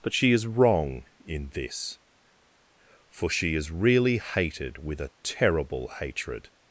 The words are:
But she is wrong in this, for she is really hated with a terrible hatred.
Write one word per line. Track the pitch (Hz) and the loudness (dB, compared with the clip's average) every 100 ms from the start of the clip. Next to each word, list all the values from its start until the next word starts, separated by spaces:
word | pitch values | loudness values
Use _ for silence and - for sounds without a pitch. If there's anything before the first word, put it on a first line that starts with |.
But | 117 | -2
she | - 131 | 2 4
is | 117 113 | 4 2
wrong | 113 123 90 73 64 - _ | 4 6 6 2 -6 -12 _
in | - 76 69 | -8 -8 -6
this, | 71 62 - - - _ _ _ _ _ _ _ _ _ _ _ | -8 -6 -6 -8 -10 _ _ _ _ _ _ _ _ _ _ _
for | - 85 | -4 -2
she | - 87 | 0 0
is | 78 73 | 0 -2
really | 82 117 123 127 117 | 2 4 4 4 0
hated | - - 82 - 65 67 | -2 -2 -2 -4 -10 -8
with | 76 76 | -8 -6
a | 67 _ | -8 _
terrible | - - 107 82 69 65 62 - | -10 0 2 2 -2 -6 -8 -8
hatred. | 69 - - 57 - _ _ | -8 -6 -8 -10 -12 _ _